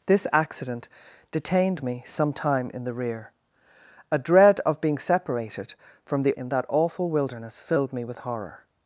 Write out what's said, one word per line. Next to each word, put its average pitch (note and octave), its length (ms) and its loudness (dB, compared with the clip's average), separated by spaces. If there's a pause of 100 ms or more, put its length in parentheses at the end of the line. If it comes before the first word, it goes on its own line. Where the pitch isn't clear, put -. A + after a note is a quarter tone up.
This G3 280 4
accident B2+ 540 -2 (440)
detained F#3 540 0
me B2 220 -4
some D3+ 280 -2
time C3+ 400 0
in B2 120 -8
the B2 80 -4
rear. A#2 400 -6 (800)
A D3+ 80 0
dread F#3+ 420 8
of D3+ 200 -2
being D3+ 160 0
separated A#2+ 800 -4 (280)
from C#3 200 -2
the C#3 140 2
in B2+ 140 -10
that C3 180 0
awful E3 420 0
wilderness B2 500 -4
filled C#3 320 0
me B2 120 -6
with A#2 160 -10
horror. A2 460 -8 (200)